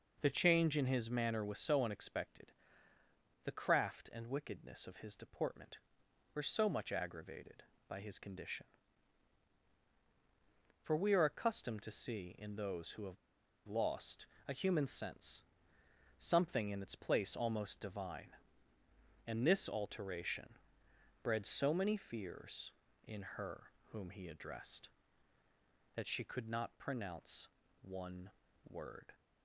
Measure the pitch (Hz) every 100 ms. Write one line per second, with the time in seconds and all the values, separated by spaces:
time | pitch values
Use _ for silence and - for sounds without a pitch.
0 | _ - 147 - 180 170 165 147 131 131
1 | 113 123 117 113 104 101 - 143 117 101
2 | - 92 87 - - _ - - - -
3 | _ _ _ _ - - - 160 104 -
4 | - 117 117 139 - 107 - 120 - -
5 | 110 - 110 - 147 - - - _ _
6 | _ _ _ 147 - - 214 127 - 90
7 | 87 85 87 73 - - - _ _ 101
8 | 104 - 101 90 82 - - _ _ _
9 | _ _ _ _ _ _ _ _ _ _
10 | _ _ _ _ _ _ _ - - 156
11 | 202 196 151 - 226 - - 107 - -
12 | - 113 90 - 104 104 101 87 82 -
13 | 101 90 _ _ _ _ 104 110 101 -
14 | - - - - - 135 190 170 139 -
15 | 98 - - - _ _ _ - - -
16 | - - - 170 170 123 104 101 95 -
17 | - 131 98 - 117 107 104 - 101 101
18 | 95 78 - - - - _ _ _ -
19 | - - - 113 131 196 - 107 101 -
20 | 98 87 87 - - - - _ - -
21 | - _ 120 110 104 - 139 170 196 214
22 | - 113 92 - - - - _ _ _
23 | - 107 92 - 98 82 - _ - 110
24 | 90 104 90 80 78 64 - - - _
25 | _ _ _ _ _ _ _ _ _ -
26 | 107 - 117 - 113 117 117 _ - 131
27 | 98 82 - - - _ _ _ 98 92
28 | 90 90 92 _ _ _ - 85 69 55
29 | - - _ _